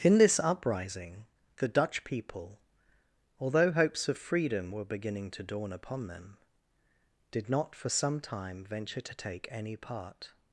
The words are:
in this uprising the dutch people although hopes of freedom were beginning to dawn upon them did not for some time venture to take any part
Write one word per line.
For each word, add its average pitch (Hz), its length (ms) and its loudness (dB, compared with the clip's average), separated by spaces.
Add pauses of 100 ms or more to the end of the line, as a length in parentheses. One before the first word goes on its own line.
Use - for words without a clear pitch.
in 190 140 10
this 220 220 8
uprising 95 840 -2 (320)
the 131 100 2
dutch 147 360 2
people 101 560 -6 (800)
although 156 340 6
hopes 160 380 2
of 139 80 0
freedom 113 560 0
were 104 140 -6
beginning 101 460 -4
to - 120 -10
dawn 104 300 -6
upon 120 340 -8
them 90 300 -14 (920)
did 110 180 -4
not 139 260 0
for - 140 -8
some 147 320 0
time 95 420 -8
venture 107 380 -8
to - 140 -14
take 95 360 -10
any 107 240 -8
part 101 560 -12 (220)